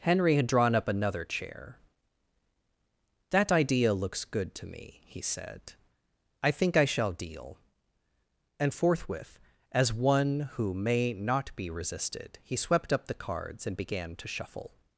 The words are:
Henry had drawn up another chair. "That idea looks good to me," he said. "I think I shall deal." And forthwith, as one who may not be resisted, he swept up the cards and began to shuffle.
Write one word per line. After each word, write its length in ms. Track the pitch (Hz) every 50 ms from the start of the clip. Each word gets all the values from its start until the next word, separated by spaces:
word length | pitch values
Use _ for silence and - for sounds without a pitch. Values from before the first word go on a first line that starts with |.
Henry 340 | - 170 175 190 180 165 151
had 120 | 143 131
drawn 280 | 117 135 123 120 117 117
up 120 | 110 -
another 360 | - 101 101 104 101 98 104 95
chair. 540 | - - - - - - - 65 - - _ _ _ _ _ _ _ _ _ _ _ _ _ _ _ _ _ _ _ _ _ _ _ _ _ _ _ _ _ _ _
"That 220 | - 190 202 202
idea 420 | 185 165 151 135 135 127 120 110 101
looks 320 | 95 98 95 - - -
good 300 | _ - 110 95 87 _
to 100 | - -
me," 360 | 90 85 80 - - - - _
he 160 | _ - -
said. 520 | - - - - 87 95 104 - _ - - _ _ _ _ _ _ _ _ _ _ _ _ _ -
"I 80 | 147
think 240 | 143 - 185 180 165
I 100 | 165 147
shall 260 | 135 - - 113 101
deal." 460 | 87 - 92 82 80 71 62 67 - _ _ _ _ _ _ _ _ _ _ _ _ _ _ _ _ _ _ _ _ _
And 140 | 143 143 -
forthwith, 680 | - - 175 175 170 - - 87 - - - - - - _ _ _ _ _
as 220 | - 127 131 117 110
one 560 | 113 123 135 139 139 139 139 139 147 147 135 -
who 200 | - 113 98 92
may 400 | 92 101 117 120 120 123 120 113
not 420 | 95 101 110 127 135 131 - -
be 140 | - 98 85
resisted, 720 | 80 85 80 - 87 - - - - - - - - -
he 140 | _ - 131
swept 360 | - - - 170 165 - -
up 140 | 143 131 -
the 80 | - -
cards 520 | - - - 87 80 85 82 92 - -
and 100 | 110 95
began 380 | 90 95 - 104 92 85 85 85
to 100 | - -
shuffle. 460 | - - - - - - - - - _ _ _ _ _